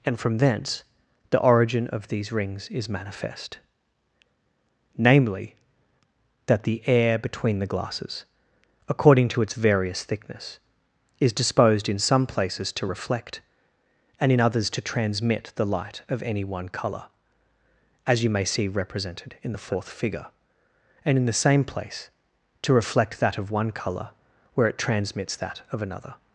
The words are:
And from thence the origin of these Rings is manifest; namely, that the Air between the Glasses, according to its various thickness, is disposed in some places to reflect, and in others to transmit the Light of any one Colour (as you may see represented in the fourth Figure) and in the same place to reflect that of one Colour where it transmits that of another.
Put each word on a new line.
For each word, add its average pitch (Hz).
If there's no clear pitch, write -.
And 123
from 113
thence 120
the -
origin 117
of 107
these 104
Rings 98
is 139
manifest; -
namely, 113
that 113
the 113
Air 117
between 110
the 98
Glasses, -
according 131
to 117
its 104
various 98
thickness, -
is 127
disposed 110
in 98
some 131
places 95
to -
reflect, -
and 135
in 127
others 117
to -
transmit 110
the 110
Light 98
of 123
any 104
one 90
Colour 98
(as 120
you 117
may 101
see 104
represented 95
in 120
the 95
fourth -
Figure) 85
and 139
in 131
the 113
same 139
place -
to 139
reflect 117
that 107
of 101
one 107
Colour -
where 117
it -
transmits 104
that -
of 107
another. 98